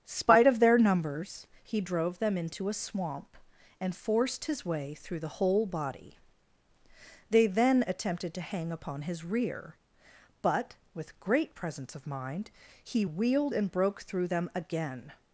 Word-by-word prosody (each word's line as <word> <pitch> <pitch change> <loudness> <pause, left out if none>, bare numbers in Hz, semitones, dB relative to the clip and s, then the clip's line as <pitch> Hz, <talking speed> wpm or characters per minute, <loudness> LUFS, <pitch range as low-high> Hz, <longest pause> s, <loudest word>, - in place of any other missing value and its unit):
Spite 230 +2 +7
of 255 -4 +6
their 235 0 +8
numbers, 180 -6 +1 0.2
he 220 -3 -2
drove 175 -1 -2
them 215 -4 +1
into 175 +3 -4
a - - -2
swamp, 195 -4 -6 0.4
and 185 -1 -3
forced 240 +6 0
his 305 -8 -4
way 150 -4 -4
through 165 +3 -8
the 160 - -6
whole 195 +3 +3
body. 155 - -7 1.1
They 225 +1 +7
then 245 +5 +4
attempted 180 -2 -4
to 180 - -7
hang 170 0 -5
upon 145 -3 -8
his 170 0 -6
rear, 230 +7 -4 0.6
but - - 0 0.2
with 160 -2 -12
great 270 +10 +1
presence 155 -5 -9
of 150 -2 -14
mind 140 - -7 0.3
he 230 -5 -1
wheeled 240 - +1
and 200 -3 0
broke 195 +2 0
through 180 -2 -3
them 175 -1 -2
again. 160 -8 -6
185 Hz, 155 wpm, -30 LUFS, 165-220 Hz, 1.1 s, their